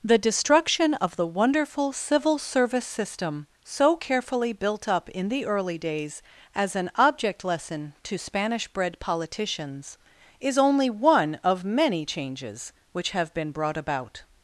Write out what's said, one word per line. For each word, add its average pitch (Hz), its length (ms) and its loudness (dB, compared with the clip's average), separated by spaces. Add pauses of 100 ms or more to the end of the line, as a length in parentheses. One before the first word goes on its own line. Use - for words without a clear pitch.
The 226 140 6
destruction 302 760 2
of - 200 -4
the 175 120 0
wonderful 277 640 0
civil 294 460 2
service 247 480 0
system 156 580 -6 (180)
so 302 320 4
carefully 247 560 -2
built 208 360 -4
up 185 220 0
in 185 200 -4
the 262 160 -2
early 190 320 -2
days 156 460 -6 (320)
as 196 200 0
an 180 200 -2
object 247 480 2
lesson 156 500 -6 (100)
to 196 140 -6
Spanish 214 500 -4
bred 180 320 -4
politicians, 165 1000 -6 (400)
is 262 180 0
only 277 320 6
one 214 540 4
of 180 200 2
many 202 400 0
changes 131 720 -8 (220)
which 175 160 -4
have 170 240 -2
been 156 180 -4
brought 151 240 -2
about. 139 480 -4 (200)